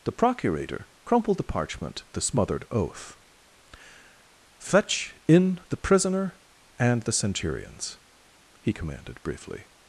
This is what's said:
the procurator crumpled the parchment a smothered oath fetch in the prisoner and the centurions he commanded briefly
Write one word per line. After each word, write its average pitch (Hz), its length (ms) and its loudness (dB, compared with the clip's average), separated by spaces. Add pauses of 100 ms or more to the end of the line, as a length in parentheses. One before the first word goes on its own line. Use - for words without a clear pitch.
the - 80 -4
procurator 113 760 -2 (180)
crumpled 226 340 2
the - 60 -6
parchment - 640 -6 (100)
a - 60 -2
smothered - 480 0
oath - 460 -4 (1400)
fetch - 580 0 (100)
in 185 340 6 (100)
the 185 60 -2
prisoner 190 640 2 (400)
and 120 260 2
the 113 80 0
centurions 71 880 -4 (640)
he 110 140 0
commanded - 500 -10
briefly - 420 -10 (220)